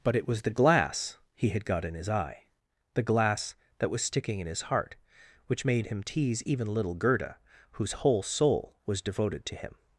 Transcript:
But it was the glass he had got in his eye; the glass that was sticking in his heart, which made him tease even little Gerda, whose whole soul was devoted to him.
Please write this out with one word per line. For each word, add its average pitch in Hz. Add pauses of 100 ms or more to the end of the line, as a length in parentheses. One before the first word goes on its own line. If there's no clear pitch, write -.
But 120
it 113
was 117
the 113
glass 127 (180)
he 120
had 90
got 85
in 82
his 82
eye; 98 (500)
the 135
glass 110 (240)
that 101
was 117
sticking 113
in 87
his 82
heart, - (500)
which 135
made 120
him 101
tease 123
even 117
little 95
Gerda, 107 (360)
whose -
whole 117
soul -
was 98
devoted 95
to -
him. - (220)